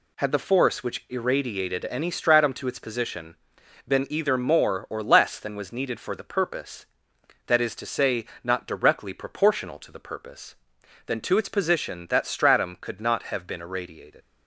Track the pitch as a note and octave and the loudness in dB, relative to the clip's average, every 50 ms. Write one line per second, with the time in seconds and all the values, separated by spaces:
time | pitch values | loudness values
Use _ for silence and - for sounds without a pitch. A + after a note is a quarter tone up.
0 | _ _ _ - C#3+ C3+ C#3+ C#3 - - G3 F#3 D3+ A#2+ - - - A#2+ - - | _ _ _ -2 -2 0 0 -2 2 4 6 6 6 4 2 0 -6 -6 -6 -6
1 | _ _ B2 B2 A#2 B2 C3+ C#3+ C3+ B2 G#2 F#2+ F#2 F2+ F2+ F2+ - - - C3 | _ _ -6 -2 0 2 2 2 0 -2 -2 -2 -2 -2 -4 -4 -4 -4 -4 -4
2 | D#3+ F3 E3+ - - D#3+ D#3 D#3 D3+ C#3 C3 - C3+ B2+ A#2+ - - A#2 G#2+ A#2+ | -4 -4 -6 -2 4 6 6 8 6 4 0 -2 -4 -4 -4 -4 -10 -6 -4 -4
3 | A#2+ - - F2 D#2+ D#2+ E2 _ _ _ _ _ _ _ - - _ - C#3 C3 | -4 -4 -4 -10 -12 -12 -18 _ _ _ _ _ _ _ -20 -20 _ 0 2 2
4 | C3 - D3+ D#3+ D3+ C#3+ C3 B2+ B2 C3 D#3+ E3 B2+ G#2+ F#2+ F#2+ A2+ _ A2 A2 | 2 0 -4 -2 0 2 0 2 2 4 4 4 4 2 0 -2 -4 _ -6 -4
5 | G#2+ A2 D#3+ F3+ B2 - - - - G#2 G#2 G#2 G2+ - A#2 B2 C3+ B2+ A#2+ - | 2 6 6 6 6 4 -4 -10 -8 -8 -6 -6 -8 -8 -6 -6 -6 -6 -6 -8
6 | - - G2 E2 - _ - F#3+ F#3 - - D#2+ D2+ - - - - _ _ _ | -6 -8 -8 -8 -8 _ -2 -2 -2 -2 -4 -10 -10 -12 -16 -18 -20 _ _ _
7 | _ _ _ _ _ - _ _ _ - B2 A#2+ A#2+ A2+ - - A2 - - - | _ _ _ _ _ -20 _ _ _ 0 2 2 2 -2 -4 -8 -12 -8 0 0
8 | C#3 C3+ B2 A#2+ A2 - - - - B2+ B2 B2 - - G#2+ F#2+ A2+ C3+ D#3 - | 2 2 2 -2 -4 -8 -20 -8 0 0 0 0 0 -6 -4 4 4 4 4 2
9 | - G2 F#2 - - G2 _ - G3 G#3+ G#3 - - F2 C#2+ - - - D2+ D#2+ | -6 -10 -8 -8 -10 -12 _ 4 4 4 4 2 -8 -10 -12 -12 -14 -16 -16 -16
10 | _ - D#2+ C#2+ - C#2 C#2+ - - - - _ _ _ _ _ _ _ - - | _ -10 -10 -10 -10 -14 -16 -16 -16 -18 -20 _ _ _ _ _ _ _ -20 -20
11 | _ - A#2 A2 - - F3+ G#3+ G#3+ - - G#3 E3+ D#3 F3 D3+ - - F2+ F2 | _ -6 -4 -4 0 0 0 0 0 0 -4 -2 2 2 0 0 0 -8 -8 -10
12 | F2 G2 B2 B2+ - - - - - C#3+ C3 A#2 F#2+ F2 F2 _ - - G#2 F#2+ | -4 0 0 0 0 -2 -4 2 4 4 6 4 2 -2 -6 _ -10 -10 -10 -4
13 | A2 A#2+ A#2 G2 - - A2 F#2+ F2 F2+ F#2 E2+ E2+ F2 F#2 F#2 F2+ E2 E2 D#2 | 0 0 0 0 -2 -6 -6 -6 -6 -6 -10 -8 -8 -6 -6 -6 -6 -8 -14 -18
14 | C#2+ D2+ D2+ C2 _ _ _ _ _ | -18 -20 _ -20 _ _ _ _ _